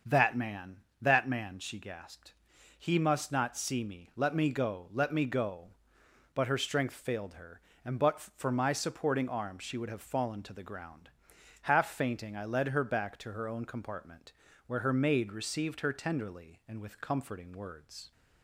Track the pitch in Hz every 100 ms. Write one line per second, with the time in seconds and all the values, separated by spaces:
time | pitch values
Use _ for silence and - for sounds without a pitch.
0 | - 143 117 120 113 98 92 95 _ _
1 | 127 131 123 120 104 95 - 104 101 85
2 | 87 - - _ _ _ - _ - 170
3 | 156 147 - 139 120 - - 127 110 90
4 | 87 - 143 160 156 127 120 95 87 107
5 | 147 156 135 127 107 90 90 - _ _
6 | _ _ _ - 123 135 - 143 131 -
7 | - 113 101 85 85 85 _ _ 123 127
8 | 147 - - _ 135 123 131 147 160 -
9 | 151 135 127 120 101 92 - 123 113 110
10 | - 135 120 104 95 101 92 98 85 80
11 | - _ _ - - - - 147 160 -
12 | 131 117 107 104 107 123 139 139 123 113
13 | 101 - 117 104 110 117 117 120 104 95
14 | 82 82 - _ - - - 123 135 131
15 | 147 139 104 107 - - 156 147 147 139
16 | 160 160 104 87 82 82 - 110 104 -
17 | - 139 - 95 87 90 98 80 76 -
18 | - _ _ _